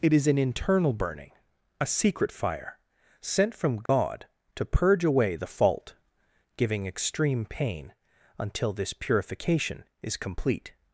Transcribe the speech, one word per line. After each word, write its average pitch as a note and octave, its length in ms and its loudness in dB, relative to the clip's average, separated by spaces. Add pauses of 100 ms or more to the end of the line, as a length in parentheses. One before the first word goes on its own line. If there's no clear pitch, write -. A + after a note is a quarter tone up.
It D#3 120 4
is D3 120 4
an C#3 140 4
internal C#3+ 540 2
burning, E2 380 -6 (480)
a C#3+ 60 0
secret - 460 0
fire - 480 -6 (420)
sent G#3+ 320 2
from B2+ 240 0
God G#2 480 0 (280)
to - 120 -4
purge - 380 4
away B2 320 2
the E2 120 -8
fault, - 480 0 (600)
giving G#2 300 -2
extreme B2+ 600 -2
pain, F#2+ 500 -6 (440)
until G#2+ 360 -4
this G2 200 -6
purification - 920 -2 (180)
is A#2 140 -6
complete. - 580 -4 (180)